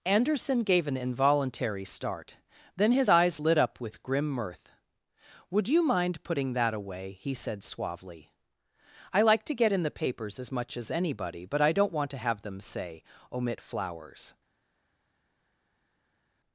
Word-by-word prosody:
Anderson 245 +5 +3
gave 180 -6 +4
an 135 -2 -1
involuntary 125 -5 +1
start, - - -7 0.4
then 210 +5 +4
his 265 +1 +4
eyes 170 -1 +6
lit 160 +2 +3
up 150 - +2
with 110 -3 -9
grim 140 +3 0
mirth. 120 -10 -6 0.8
"Would 210 +6 +1
you 330 +5 +6
mind 180 - +1
putting 140 -6 -2
that 120 -2 +2
away?" 95 -2 -8
he 100 +9 -5
said 105 -5 -6
suavely. 85 -3 -8 0.8
"I 205 +3 +6
like 220 -1 +6
to 300 - -3
get 225 -4 +4
in 185 -3 +1
the 150 - 0
papers 115 -7 -4
as 125 -2 -8
much 125 -1 -4
as 120 -2 -7
anybody, 105 - -3
but 145 +11 -2
I 150 +2 +6
don't 200 -1 +3
want 145 -2 -1
to 140 - -6
have 115 -3 -2
them 95 -2 -9
say 85 -5 -8 0.3
omit 125 -2 -3
flowers." 80 -3 -8
135 Hz, 155 wpm, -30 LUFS, 105-180 Hz, 0.8 s, eyes